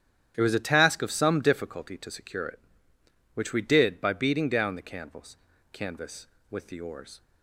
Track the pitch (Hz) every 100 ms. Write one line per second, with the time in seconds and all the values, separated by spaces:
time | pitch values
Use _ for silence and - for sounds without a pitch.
0 | _ _ _ - 113 110 - 151 160 -
1 | 110 - 151 160 127 139 - 87 - 92
2 | - - - 95 78 - _ _ _ _
3 | _ _ _ - 110 120 107 151 113 87
4 | 101 92 131 147 147 117 104 87 - 92
5 | 76 - - - _ _ _ - 98 80
6 | 80 - - _ _ 101 - 85 85 73
7 | 69 - _ _